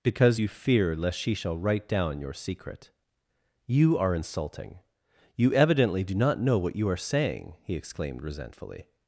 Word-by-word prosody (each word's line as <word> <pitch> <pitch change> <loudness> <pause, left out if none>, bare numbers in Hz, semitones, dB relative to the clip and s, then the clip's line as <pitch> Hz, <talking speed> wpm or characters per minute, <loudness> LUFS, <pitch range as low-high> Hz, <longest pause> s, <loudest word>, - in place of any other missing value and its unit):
"Because 120 -2 +4
you 105 -1 0
fear 100 -6 +1
lest 90 +2 -3
she 110 - -1
shall 85 -5 -4
write 105 +3 -1
down 85 -9 -1
your 70 -1 -8
secret." - - -10 0.8
"You 155 +6 +5
are 95 -2 +1
insulting! 80 -2 -7 0.6
You 125 +3 +4
evidently 135 - +4
do 95 0 -6
not 125 +9 +2
know 125 -1 +3
what 90 0 -4
you 105 -1 -1
are 90 - 0
saying," 140 - -2
he - - -6
exclaimed 70 -4 -8
resentfully. 75 -1 -12
105 Hz, 165 wpm, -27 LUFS, 85-125 Hz, 0.8 s, You